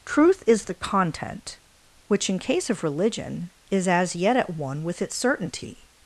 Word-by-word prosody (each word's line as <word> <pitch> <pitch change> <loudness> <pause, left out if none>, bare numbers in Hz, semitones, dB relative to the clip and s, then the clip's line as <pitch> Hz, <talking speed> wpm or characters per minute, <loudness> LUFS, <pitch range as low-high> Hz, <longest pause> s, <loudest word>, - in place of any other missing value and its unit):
Truth 345 +6 +5
is 225 -3 +5
the 185 - -6
content, 185 -2 -3 0.5
which 205 -1 +2
in 190 -2 0
case 265 - -1
of 220 -7 -2
religion 175 +2 -2 0.2
is 195 -2 +1
as 180 0 +3
yet 200 +8 +3
at 240 -6 +2
one 150 -3 -6
with 175 +3 -5
its 200 - -4
certainty. 260 +4 -3
190 Hz, 170 wpm, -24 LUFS, 175-230 Hz, 0.5 s, Truth